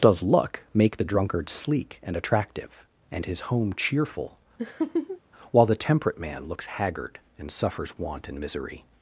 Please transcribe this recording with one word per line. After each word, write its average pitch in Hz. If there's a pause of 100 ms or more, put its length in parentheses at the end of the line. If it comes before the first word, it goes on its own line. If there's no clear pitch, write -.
Does 92
luck - (100)
make 107
the 110
drunkard 95
sleek -
and 87
attractive, - (280)
and 85
his 90
home 117
cheerful, - (1120)
while 117
the 110
temperate -
man 73
looks 82
haggard 87 (180)
and -
suffers -
want 76
and 69
misery? 71 (180)